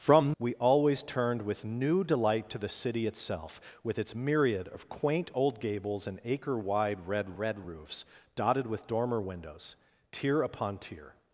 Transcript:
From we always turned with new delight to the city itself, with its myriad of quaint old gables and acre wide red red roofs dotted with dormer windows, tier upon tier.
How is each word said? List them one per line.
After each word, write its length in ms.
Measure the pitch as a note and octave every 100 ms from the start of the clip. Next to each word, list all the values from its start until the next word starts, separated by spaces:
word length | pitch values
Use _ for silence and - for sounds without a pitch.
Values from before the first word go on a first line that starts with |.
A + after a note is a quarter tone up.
From 320 | - D#3 C#3+ D3+
we 140 | A#2+ -
always 460 | A#2+ C#3+ D3 C#3
turned 380 | - C3 A#2+ A#2+
with 240 | G#2 G2+
new 400 | A2 A#2 C#3 F3+
delight 460 | E3 C#3+ A2 A2 G#2+
to 80 | A#2
the 100 | G2
city 380 | - B2+ A#2 A2
itself, 560 | - - F2+ D#2+ - - -
with 160 | A#2 G#2+
its 160 | G#2
myriad 540 | A2+ C3+ D3+ C3+ G2 F#2
of 220 | - -
quaint 400 | - D3 D#3+ E3+
old 260 | B2+ C#3 A#2
gables 480 | A2+ G#2 G2+ G2+ G2+
and 140 | F#2+
acre 360 | A#2 C#3 D3 B2
wide 480 | G2 G2+ G#2+ G2 F2
red 320 | G#2 G2 F2+
red 300 | A2 G#2 F2+
roofs 380 | D#2+ D#2 - - - _
dotted 300 | - G#2+ C3
with 220 | A#2+ G#2+ -
dormer 340 | A2+ B2 A#2
windows, 540 | F#2+ F2 D#2+ D2 - - _ _ _
tier 300 | - C#3 D3
upon 380 | B2 - G#2 G2
tier. 340 | - E2+ C#2+ - _